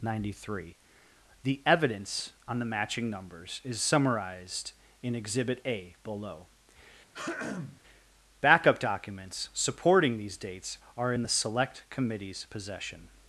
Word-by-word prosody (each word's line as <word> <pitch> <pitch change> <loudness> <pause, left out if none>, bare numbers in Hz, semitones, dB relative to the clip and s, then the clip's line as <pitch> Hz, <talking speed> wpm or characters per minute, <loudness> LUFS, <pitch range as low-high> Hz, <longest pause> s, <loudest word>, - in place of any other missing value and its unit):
Ninety 105 -3 -4
three 90 -5 -8 0.7
The 135 +1 -1
evidence 110 - +3 0.2
on 120 +1 -3
the 120 - -2
matching 115 +1 -1
numbers 90 -3 -10
is 120 -5 -3
summarized 100 -11 +1 0.3
in 120 - -2
exhibit 125 +3 -2
A 95 -9 -4
below. 105 -1 -9 1.9
Backup - - +9
documents 95 -3 -4
supporting 170 -10 +5
these 105 -2 -8
dates 95 0 -8 0.2
are 125 0 +1
in 120 -1 0
the 115 - -4
Select 125 +4 +2
Committee's 110 -8 -4
possession. 100 -3 -9
110 Hz, 115 wpm, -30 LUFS, 95-125 Hz, 1.9 s, Backup